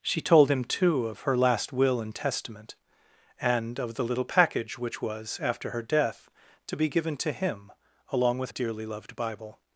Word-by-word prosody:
She 160 - -1
told 150 -4 +8
him, 130 -3 +1
too, 150 - +2
of 110 - -10
her 135 -2 +1
last 125 -3 +2
will 130 -2 +2
and 110 -1 -8
testament, 110 -5 -5 0.6
and 120 0 0
of 120 -3 -4
the 130 - -1
little 125 +1 -1
package 145 - +3
which 120 -1 -6
was, 110 0 -5
after 120 0 -2
her 120 -1 -3
death, 115 -1 0 0.4
to - - -4
be 155 +1 +1
given 160 -1 -1
to 155 - -1
him, 105 - -4 0.4
along 125 -1 +2
with 130 0 -5
dearly 115 -4 -5
loved 110 -1 -9
Bible. 110 -2 -7
125 Hz, 185 wpm, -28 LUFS, 115-135 Hz, 0.6 s, told